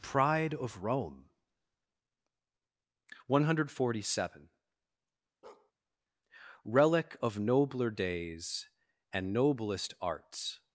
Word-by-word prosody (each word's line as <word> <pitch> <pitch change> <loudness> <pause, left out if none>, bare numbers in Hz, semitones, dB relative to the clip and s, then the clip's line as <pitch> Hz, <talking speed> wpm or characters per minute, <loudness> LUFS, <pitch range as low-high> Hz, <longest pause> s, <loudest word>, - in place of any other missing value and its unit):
pride 155 +3 +2
of 125 -10 -7
Rome! 105 - -3 2.0
One 140 +2 +5
hundred 155 -2 +2
forty 115 -6 -1
seven. - - -2 2.1
Relic 155 +8 +4
of 115 -3 -1
nobler 125 +2 +2
days, 85 -4 -4 0.4
and 95 0 -3
noblest 115 -6 +1
arts! - - -6
125 Hz, 80 wpm, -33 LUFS, 100-145 Hz, 2.1 s, One